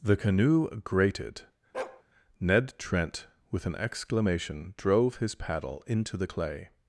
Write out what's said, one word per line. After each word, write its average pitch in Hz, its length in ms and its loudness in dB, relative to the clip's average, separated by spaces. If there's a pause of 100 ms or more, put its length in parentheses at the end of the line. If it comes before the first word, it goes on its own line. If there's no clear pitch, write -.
The 101 140 4
canoe 123 500 4 (160)
grated. - 600 0 (960)
Ned 104 400 4
Trent - 480 -2 (240)
with 95 160 -2
an 82 80 -4
exclamation 92 1000 -2
drove 113 420 4
his 110 180 -4
paddle 73 500 -6
into 110 320 -2
the 92 80 -2
clay. 82 460 -6 (180)